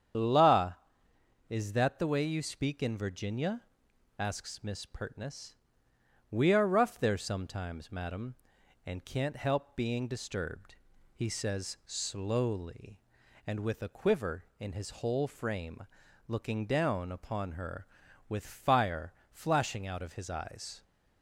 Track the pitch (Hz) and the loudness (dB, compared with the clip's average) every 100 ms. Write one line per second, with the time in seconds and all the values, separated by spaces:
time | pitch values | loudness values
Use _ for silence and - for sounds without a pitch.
0 | _ 113 113 139 160 113 90 87 _ _ | _ 0 4 8 10 10 6 -4 _ _
1 | _ _ _ _ _ 113 104 110 135 - | _ _ _ _ _ -4 0 2 2 2
2 | 160 143 151 156 147 - 135 143 123 107 | 0 2 2 -2 -4 -2 -2 0 -4 -2
3 | 101 90 104 113 160 233 _ _ _ _ | -4 -4 -4 -2 -2 -4 _ _ _ _
4 | _ - 104 - - - 104 98 - - | _ -4 -4 -4 -10 -8 -6 -8 -10 -10
5 | 104 - 127 - - _ _ _ _ _ | -10 -8 -10 -10 -18 _ _ _ _ _
6 | _ _ _ 107 156 208 202 196 240 - | _ _ _ 2 6 6 6 4 4 2
7 | 110 98 - 98 92 98 87 82 - 90 | 2 2 0 -4 -4 -4 -4 -6 -8 -6
8 | 87 90 123 127 _ _ _ _ - 90 | -4 -6 -8 -12 _ _ _ _ -8 -8
9 | - 127 143 - 139 139 - - 117 120 | -6 -4 -4 -2 0 0 -2 -4 -2 -2
10 | 123 123 - 101 80 - - - - - | -4 -6 -6 -4 -4 -8 -14 -20 -20 -20
11 | - - 113 - 110 98 92 - - - | -20 -6 -4 -2 -2 -2 -6 -12 -10 -6
12 | - 101 98 117 123 98 85 - - 101 | -6 -4 0 2 2 -2 -6 -12 -18 -20
13 | _ _ _ - - 104 107 107 104 - | _ _ _ -12 -6 -2 -2 -2 -6 0
14 | 185 196 98 80 - _ 104 92 98 - | 2 2 0 -6 -10 _ -8 -6 -8 -4
15 | 117 127 143 - 113 101 82 87 95 - | -2 0 -2 -2 -4 -2 -4 -10 -16 -20
16 | - - - 113 - 110 107 139 165 98 | -20 -20 -6 -4 -2 -2 0 2 2 0
17 | 87 90 - 107 95 82 87 90 - - | -2 -8 -4 -4 -2 -4 -6 -8 -12 -20
18 | - - - 104 - - - 131 101 82 | -20 -20 -6 -6 -6 -4 6 6 6 0
19 | 82 _ _ - 160 156 123 107 95 90 | -6 _ _ -8 2 2 2 -4 -6 -6
20 | 87 - 90 82 - - - - _ _ | -6 -8 -6 -6 -6 -10 -12 -14 _ _
21 | _ _ | _ _